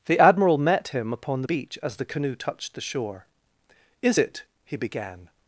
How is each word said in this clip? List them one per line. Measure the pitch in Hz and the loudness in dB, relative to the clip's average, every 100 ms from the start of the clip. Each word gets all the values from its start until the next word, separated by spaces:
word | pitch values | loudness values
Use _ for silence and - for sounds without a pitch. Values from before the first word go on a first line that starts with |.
| - | 0
The | 165 | 6
Admiral | 170 190 190 151 | 8 8 4 4
met | 147 185 - | 2 0 -2
him | 135 110 | -6 -4
upon | 120 - 131 | -6 -4 -4
the | |
beach | 131 165 - - | -2 -6 -6 -10
as | 139 - | -10 -8
the | 135 | -8
canoe | 151 143 123 | -6 -6 -6
touched | - - - | -8 -8 -14
the | - | -12
shore. | - 139 107 95 _ _ _ _ _ _ _ _ | -8 -6 -6 -10 _ _ _ _ _ _ _ _
"Is | 247 202 | 0 2
it?" | - - - _ | 0 -4 -20 _
he | _ 131 | _ -8
began. | 113 123 101 90 87 _ | -6 -6 -10 -14 -20 _